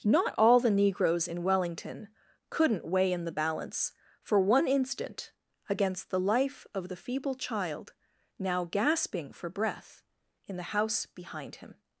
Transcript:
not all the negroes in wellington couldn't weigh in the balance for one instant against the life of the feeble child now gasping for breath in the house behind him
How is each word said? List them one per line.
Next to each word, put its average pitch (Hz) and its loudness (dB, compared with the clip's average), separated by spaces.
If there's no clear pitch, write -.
not 277 4
all 240 8
the 240 4
negroes 190 2
in 175 -4
wellington 175 -2
couldn't 254 2
weigh 185 2
in 175 -2
the 165 -4
balance 156 -4
for 208 2
one 226 4
instant - -2
against 190 -2
the 185 0
life 240 0
of 185 -4
the 180 -4
feeble 262 -4
child 196 -6
now 180 0
gasping 196 -2
for - -8
breath - -4
in 190 -6
the 175 -6
house 214 -2
behind 156 -12
him - -18